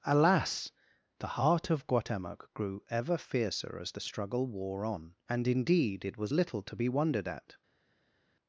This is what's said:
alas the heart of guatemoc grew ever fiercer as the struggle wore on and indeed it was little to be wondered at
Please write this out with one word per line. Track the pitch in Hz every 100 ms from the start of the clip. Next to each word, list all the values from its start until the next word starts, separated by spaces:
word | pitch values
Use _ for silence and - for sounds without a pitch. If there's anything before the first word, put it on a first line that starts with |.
alas | - 147 160 185 - - - _ _ _ _ _
the | - -
heart | 143 165 -
of | 151
guatemoc | - 123 - 104 87 - -
grew | - 101 98 _
ever | 117 131 170
fiercer | - 123 107 - - 92
as | 87
the | -
struggle | - - 101 123 131
wore | 101 95 98
on | 110 95 82 - -
and | 120 123
indeed | 127 120 180 120 98
it | 98 104
was | 104
little | 147 175 107
to | - 104
be | 123
wondered | 131 160 117 87
at | 76 - - _ _ _ _ _ _ _ _